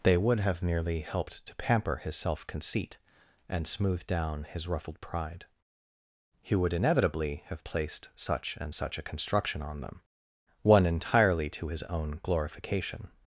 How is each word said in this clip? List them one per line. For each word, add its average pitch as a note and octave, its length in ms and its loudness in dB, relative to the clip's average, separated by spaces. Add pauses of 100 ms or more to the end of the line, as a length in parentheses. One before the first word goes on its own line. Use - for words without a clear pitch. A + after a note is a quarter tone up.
They F#2 140 8
would A2 220 4
have F#2+ 240 0
merely E2+ 380 0
helped - 440 -4
to - 100 -14
pamper G#2+ 420 0
his - 180 -4
self - 320 -2
conceit - 500 -2 (520)
and E2+ 180 -2
smooth F#2+ 400 0
down D#2+ 380 -2
his F2 220 -8
ruffled D#2+ 340 -6
pride. E2 440 -6 (960)
He - 140 0
would F2+ 180 4
inevitably E2+ 760 2
have - 180 -10
placed - 520 -4
such - 440 -2
and D2+ 160 -6
such - 260 -4
a D2+ 40 -10
construction - 600 -2
on D2 180 -8
them, - 200 -10 (640)
one G#2 220 10
entirely E2+ 680 4
to - 180 -6
his D#2+ 160 -4
own D#2 380 -4
glorification. - 840 -4 (240)